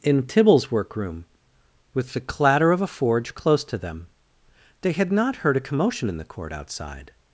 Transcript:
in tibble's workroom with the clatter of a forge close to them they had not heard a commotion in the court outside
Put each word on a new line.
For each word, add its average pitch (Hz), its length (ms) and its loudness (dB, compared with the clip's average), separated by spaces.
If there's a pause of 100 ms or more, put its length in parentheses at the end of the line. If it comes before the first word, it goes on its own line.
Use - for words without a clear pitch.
in 139 200 2
tibble's 190 480 4
workroom 98 540 -4 (680)
with 127 200 -6
the 123 80 -6
clatter 147 500 2
of 180 100 2
a 196 60 -2
forge 120 480 -2
close 151 300 2
to - 120 -8
them 85 300 -10 (720)
they 180 120 0
had 185 200 0
not 233 320 -2
heard 135 140 2
a 127 80 -4
commotion 147 420 -2
in 87 80 -4
the 80 80 -10
court 80 300 -12
outside 71 580 -12 (220)